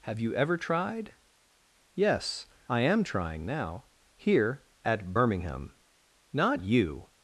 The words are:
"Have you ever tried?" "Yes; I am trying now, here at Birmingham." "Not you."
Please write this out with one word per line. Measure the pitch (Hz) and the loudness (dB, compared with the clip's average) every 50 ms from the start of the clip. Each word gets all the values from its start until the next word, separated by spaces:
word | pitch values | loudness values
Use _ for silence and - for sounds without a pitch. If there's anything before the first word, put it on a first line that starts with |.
| - | -6
"Have | - 110 110 | -6 -4 -2
you | 113 113 - | -2 -2 0
ever | 107 139 156 175 | 0 0 0 0
tried?" | 170 - - 170 165 185 208 226 226 214 - - _ _ _ _ _ _ _ _ _ _ _ _ _ _ _ _ | -4 -2 -2 -2 -2 -2 -4 -6 -8 -10 -12 -16 _ _ _ _ _ _ _ _ _ _ _ _ _ _ _ _
"Yes; | - 202 208 143 - - - - - - - - _ _ - | 0 2 2 2 0 -2 -6 -8 -8 -12 -18 -20 _ _ -2
I | 120 120 | 0 2
am | 120 151 202 226 196 | 4 4 4 2 2
trying | - - 98 87 80 80 80 82 | 0 0 -2 -2 -2 -4 -6 -6
now, | 95 135 160 113 82 82 - - _ _ _ _ _ _ | -6 -6 -6 -6 -6 -8 -12 -14 _ _ _ _ _ _
here | _ - 208 208 139 104 113 135 - _ _ _ _ - | _ 2 4 4 6 4 4 0 -4 _ _ _ _ -2
at | 113 113 104 95 90 | -2 -2 0 -2 -2
Birmingham." | 92 113 127 120 101 90 85 85 65 65 71 - _ _ _ _ _ _ _ _ _ _ _ _ | 2 2 4 4 2 0 -2 -6 -6 -8 -10 -12 _ _ _ _ _ _ _ _ _ _ _ _
"Not | - 139 170 233 294 - | -2 0 0 0 0 -2
you." | 92 95 117 127 98 78 71 - - - _ _ | 0 4 4 4 4 2 -2 -10 -14 -18 _ _